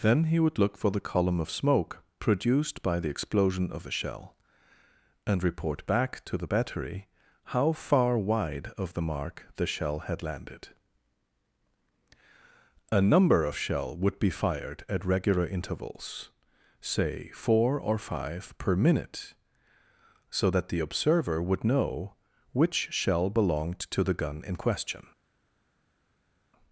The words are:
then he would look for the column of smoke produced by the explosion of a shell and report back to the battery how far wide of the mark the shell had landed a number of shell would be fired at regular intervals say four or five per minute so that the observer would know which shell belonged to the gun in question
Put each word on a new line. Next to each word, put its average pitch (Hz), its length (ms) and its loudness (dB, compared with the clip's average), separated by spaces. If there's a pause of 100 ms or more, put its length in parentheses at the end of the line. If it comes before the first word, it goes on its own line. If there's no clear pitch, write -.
then 127 240 4
he 165 140 2
would 160 180 2
look 101 200 4
for 101 140 2
the 101 80 -2
column 90 400 2
of 80 120 -2
smoke 135 520 0 (180)
produced 120 640 0
by 87 180 0
the 82 100 -2
explosion 92 600 0
of 78 160 -10
a 67 60 -8
shell - 440 -8 (880)
and 92 180 0
report 82 420 -2
back 123 380 -2
to - 140 -4
the 85 100 -4
battery 92 600 -4 (380)
how 139 260 0
far 123 460 2
wide 95 500 -2 (100)
of 92 160 -4
the 87 80 -4
mark 78 540 -6
the 90 100 -2
shell 76 340 -4
had 82 220 -6
landed 76 480 -10 (2250)
a 104 100 6
number 117 420 6
of 73 140 -4
shell 69 380 -4
would 92 240 0
be 98 100 4
fired 73 580 -4
at 92 160 -2
regular 92 420 2
intervals - 840 -8 (500)
say 80 500 -2
four 120 500 2
or 110 180 -2
five - 600 -8
per 92 180 2
minute - 580 0 (960)
so - 200 0
that 90 180 0
the 87 120 -2
observer 87 640 0
would 90 220 0
know 95 500 0 (380)
which 160 400 0
shell 90 380 0
belonged 87 500 0
to - 240 -2
the 90 100 2
gun 73 300 -4
in 87 120 -6
question - 500 -4 (1700)